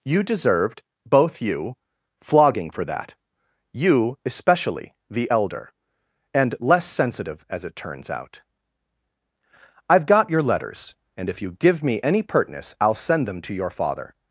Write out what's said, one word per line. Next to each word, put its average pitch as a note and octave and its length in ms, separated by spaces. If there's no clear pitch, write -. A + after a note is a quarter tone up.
You F3 200
deserved, A#2 580
both C#3+ 380
you, F#2+ 340
flogging C3 500
for F#2 140
that! - 280
You C3 540
especially, - 720
the A#2 200
elder; G#2 440
and C3+ 280
less E3+ 240
sensitive, F#2+ 640
as F#2 160
it E2 100
turns C#2 340
out. C2+ 320
I've E3+ 160
got G3+ 240
your D#3+ 140
letters, - 520
and F#2 100
if F2+ 140
you F#2+ 100
give D#3+ 320
me A#2+ 160
any F#3 220
pertness - 560
I'll A2 140
send D#3 340
them F#2 140
to G#2 140
your F#2 160
father. C#2+ 440